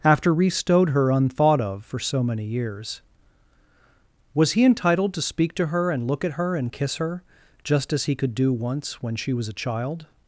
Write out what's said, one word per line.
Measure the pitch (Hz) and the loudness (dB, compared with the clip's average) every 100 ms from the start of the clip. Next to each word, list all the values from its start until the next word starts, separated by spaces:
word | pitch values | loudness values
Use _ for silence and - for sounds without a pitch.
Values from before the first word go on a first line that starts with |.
After | 156 151 180 | 6 4 4
restowed | 160 185 - - 180 180 | 2 2 0 2 4 4
her | 139 131 | 2 2
unthought | 135 135 - 151 147 | 2 2 4 4 4
of | 104 98 | 0 -6
for | - 123 | -8 -8
so | - 135 | -4 -2
many | 120 113 | -2 -2
years, | 107 120 117 101 113 - _ _ _ _ _ _ _ _ _ _ _ _ _ | -4 -4 -4 -8 -12 -12 _ _ _ _ _ _ _ _ _ _ _ _ _
was | 147 156 | 0 2
he | 214 | 6
entitled | 254 240 175 170 196 | 4 4 2 2 0
to | 175 | -4
speak | - - 165 | -6 0 -2
to | - 160 | 0 -2
her | 175 175 | 0 0
and | 139 117 | -2 -2
look | 139 | -2
at | 175 | -4
her | 151 180 | -4 -4
and | 175 120 | -2 -4
kiss | - 139 - | -4 -6 -4
her, | 160 175 _ _ _ _ | -6 -6 _ _ _ _
just | - 143 - | 0 0 0
as | 143 | -2
he | - | -2
could | 135 135 | -2 -2
do | 110 131 | 0 0
once | 123 120 139 - - | 0 -2 -4 -8 -8
when | 120 113 | -6 -4
she | - | -4
was | 120 110 | -4 -4
a | |
child? | 107 123 113 127 165 156 _ | -6 -6 -4 -4 -8 -12 _